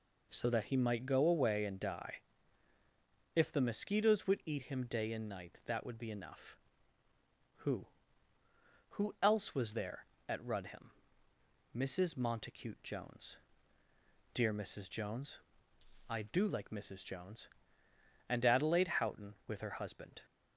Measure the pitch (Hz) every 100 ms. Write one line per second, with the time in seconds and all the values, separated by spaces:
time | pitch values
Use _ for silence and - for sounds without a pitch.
0 | _ _ _ - 123 117 - 135 123 120
1 | 131 135 160 170 120 107 104 95 101 87
2 | - - _ _ _ _ _ _ _ _
3 | _ _ _ - 151 147 123 113 - 208
4 | 220 208 - 196 - 147 - 131 123 117
5 | 110 113 110 95 87 - - 113 - 113
6 | 113 104 80 - - - _ _ _ _
7 | _ _ _ _ _ _ - 110 - _
8 | _ _ _ _ _ _ _ - _ -
9 | 208 - 208 220 - 139 110 107 92 -
10 | - _ - 113 120 107 90 - - -
11 | _ _ _ _ _ _ _ 120 135 -
12 | 180 131 120 117 - - 113 - - 98
13 | 90 - - - _ _ _ _ _ _
14 | _ _ _ - 113 104 101 - 95 -
15 | 107 117 143 - _ - _ _ - -
16 | - 113 104 170 208 120 - 104 - 95
17 | - 92 92 110 - - _ _ _ _
18 | _ _ - 123 120 127 151 170 180 -
19 | 113 - 101 104 - 107 107 - 101 -
20 | - - - _ _